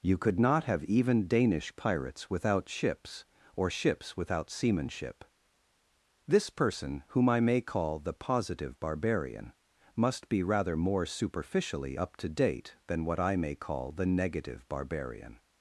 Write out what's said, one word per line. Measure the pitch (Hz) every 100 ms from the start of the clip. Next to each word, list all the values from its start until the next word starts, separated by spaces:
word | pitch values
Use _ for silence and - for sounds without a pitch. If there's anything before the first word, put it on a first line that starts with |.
You | 90 92
could | 113 90
not | 123 156
have | 143 85
even | 82 113 123 120 87
Danish | 117 123 80 -
pirates | - 113 85 65 - -
without | 90 107 98 -
ships, | - 120 - - - - _ -
or | - 92
ships | - 156 87 - -
without | 85 85 78
seamanship. | - 120 92 67 - 62 - - _ _ _ _ _ _ _ _ _
This | - 196 -
person, | - 127 - 71 71 -
whom | 127 123
I | 120
may | 117 123
call | - 101 80 78
the | 82
Positive | - - 123 98 85 71 64
Barbarian, | 80 78 113 107 67 53 57 _ _ _ _ -
must | 120 - -
be | 104
rather | 90 104 90 80
more | 90 98
superficially | 85 - 104 85 - 190 - 73 67 67
up | 90 -
to | 87
date | 78 127 65 - - -
than | 85 80
what | 85
I | 90 95
may | 76
call | 73 - 71 64
the | 78 92
Negative | 90 92 80 - 58 -
Barbarian. | 69 69 78 65 53 57 57 _ _